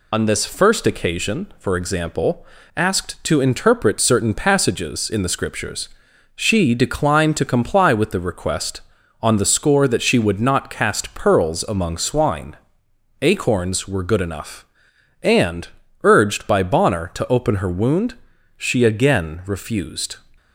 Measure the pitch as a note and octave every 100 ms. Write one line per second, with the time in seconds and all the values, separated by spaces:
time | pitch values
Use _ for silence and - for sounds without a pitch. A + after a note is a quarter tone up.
0 | _ A2 A2 G#2 - - G3+ G#3+ - -
1 | F#2+ E2+ - B2 G3+ - - F2+ F#2 F#2
2 | E2+ - A#2 F3+ - - - - F3+ F#3+
3 | - - - D3+ C3 B2 A3+ A#3 G#2+ -
4 | - A#2+ A2+ - G3 G3 - F#2 D#2+ -
5 | - A2 F2+ - D#2 - E2 - - -
6 | _ _ _ - - A3 D3 A#2+ B2+ -
7 | D3 D3+ D#3 D3+ C#3 B2 A#2 G3 F3+ A2
8 | A2 F#2+ F2 - - E2 - - - _
9 | _ _ A2+ G#2+ G2 - D3+ C#3+ C#3 A#2
10 | - B2+ G#2+ G2 B2 C3+ - - A2+ -
11 | - - G#3 E3 D#2+ E2+ - G2+ E2+ E2
12 | - D3 D3+ D#2 C2+ - _ _ _ _
13 | _ _ C#3 G3 - G2+ F2+ F#2 - F#2+
14 | F2+ G#2+ F2 D2+ - - _ _ _ _
15 | _ _ - A3+ F#2+ E2+ - - _ _
16 | F#3+ G3 G#2 - - G2+ F2+ C#3+ F#3+ E2+
17 | E2+ - - B2+ - G2+ G2 F2 A#2 E3
18 | A#3 - - _ _ _ - B2+ A#2 G#2+
19 | C3+ A#2+ D#2+ D#2+ F#2 G2 - A2 D#2 -
20 | - - _ _ _